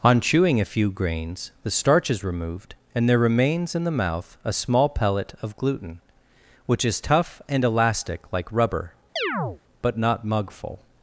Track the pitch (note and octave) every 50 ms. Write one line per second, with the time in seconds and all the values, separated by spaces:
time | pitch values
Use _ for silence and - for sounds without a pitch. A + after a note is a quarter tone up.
0 | - B2 B2 A#2+ - - - D#3+ F#3 F3+ C#3 A2 G2 - - A2+ G#2 G2+ F#2+ G2
1 | F#2+ E2+ E2 D#2+ D#2+ E2 F2+ - - - _ _ _ G#2+ - - - C#3 D3 F3
2 | - - B2 - F#2+ F#2+ F2 F2 E2 E2 E2 F2+ - _ - _ _ _ _ A#2+
3 | A#2 A#2+ B2 A#2+ A#2 A2+ A#2 A#2+ B2+ C#3+ D#3+ E3+ F3 E3 - E3+ E3+ E3+ D#3+ B2+
4 | G2 F2 E2 E2+ - - - _ _ A2 G2+ - - - B2 B2 C#3 D3+ - -
5 | A#2 G2+ G2 G2+ F#2+ - - _ - G#2+ G#2 - C3 C3+ C3+ A2 - E2+ E2 F2
6 | _ _ _ _ _ _ _ _ _ _ _ _ _ - A#2+ - - A#2 G2 -
7 | - - D3 E3 E3+ - - - - - C#3 C3+ B2+ A#2+ A2 A2+ A2+ A#2 G#2+ -
8 | - - E2+ - - - - F#2 F2+ - G#2+ A#2 A#2 G#2+ F#2 D#2+ E2 E2 _ _
9 | _ _ _ D5+ A#4+ E4 C4+ G3+ D3+ A#2 F2+ - _ _ _ _ - A#2+ A2 A2+
10 | A2+ A#2 A2+ - A2 G#2+ A2 G#2+ G2+ F#2+ - - - - F2 - _ _ _ _